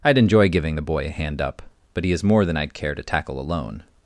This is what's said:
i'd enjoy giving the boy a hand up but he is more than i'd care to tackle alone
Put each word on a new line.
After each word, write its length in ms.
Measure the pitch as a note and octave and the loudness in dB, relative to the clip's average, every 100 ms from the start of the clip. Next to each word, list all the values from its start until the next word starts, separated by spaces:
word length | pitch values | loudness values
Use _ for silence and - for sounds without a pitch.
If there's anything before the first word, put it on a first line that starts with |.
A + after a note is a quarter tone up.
i'd 140 | D3 C3+ | 4 4
enjoy 320 | G#2+ G#2+ G2+ | 6 6 4
giving 260 | F2 D#2+ | 2 -2
the 60 | D#2 | -4
boy 240 | D2+ D#2 | -4 -4
a 40 | C#2+ | -4
hand 320 | - D2+ C#2+ | -6 -6 -4
up 200 | C2+ - - _ _ | -6 -6 -20 _ _
but 100 | - | -6
he 80 | F2+ | -2
is 120 | F2 | 0
more 220 | G2+ G#2+ | 2 2
than 120 | F2+ D#2 | 2 -2
i'd 160 | D2 | -6
care 220 | - D2 | -6 -8
to 80 | D2 | -8
tackle 360 | - D#2+ D2 C2+ | 0 0 0 -10
alone 440 | C#2 E2 A1+ G#1+ - _ | -6 -6 -6 -12 -18 _